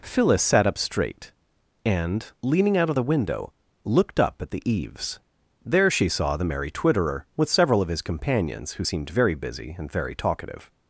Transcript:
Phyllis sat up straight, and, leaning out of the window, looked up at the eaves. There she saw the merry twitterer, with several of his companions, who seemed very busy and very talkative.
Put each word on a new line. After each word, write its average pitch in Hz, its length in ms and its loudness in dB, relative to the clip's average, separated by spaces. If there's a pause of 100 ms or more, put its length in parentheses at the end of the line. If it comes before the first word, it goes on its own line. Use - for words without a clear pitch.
Phyllis 170 400 4
sat 104 260 4
up 98 100 0
straight, - 540 -4 (540)
and, 92 400 0 (180)
leaning 190 320 2
out 165 140 2
of 147 80 0
the 131 80 2
window, 95 500 -2 (320)
looked 143 340 2
up - 220 0
at 78 100 -8
the 95 140 -6
eaves. 90 540 -4 (460)
There 185 260 4
she 95 180 0
saw 76 280 -2
the 87 80 -2
merry 71 260 -4
twitterer, 85 540 0 (120)
with 156 120 2
several 131 340 4
of 85 60 0
his 82 120 -4
companions, 85 720 -2
who 92 120 -4
seemed 76 280 -4
very 98 240 2
busy 64 440 -8
and 78 120 -8
very 69 240 -4
talkative. - 560 -6 (200)